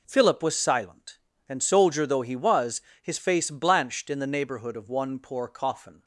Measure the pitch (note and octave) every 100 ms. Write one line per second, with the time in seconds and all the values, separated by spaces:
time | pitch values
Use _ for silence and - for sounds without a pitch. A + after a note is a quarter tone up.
0 | - C4+ G#3+ C#3+ D#3+ - - B2 F#2+ -
1 | - - _ _ _ C3 - F#3+ F#3 D3+
2 | D3 C#3 A#2+ B2+ G3 F3+ A#2+ - _ _
3 | - D#3 - F3 - D3 E3 F#3 B2+ -
4 | - C#3+ C#3 C#3+ C3+ B2 A#2 A2+ G2+ B2+
5 | C3+ C3 - B2+ A#2+ - C3 A#2 - D#2+